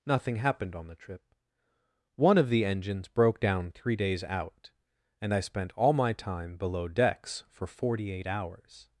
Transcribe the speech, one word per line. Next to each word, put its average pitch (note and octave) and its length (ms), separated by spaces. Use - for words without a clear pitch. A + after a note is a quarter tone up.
Nothing B2+ 320
happened G#2+ 380
on E2 120
the E2 80
trip. - 280
One F3+ 240
of C3+ 100
the A#2 160
engines G2 420
broke A2+ 320
down F#2 320
three - 240
days F#2+ 280
out, F2 480
and G#2 120
I G2+ 60
spent F#2+ 340
all C3 200
my B2+ 180
time F2+ 460
below F2+ 300
decks - 600
for - 200
forty A2 440
eight F#2 160
hours. F#2+ 600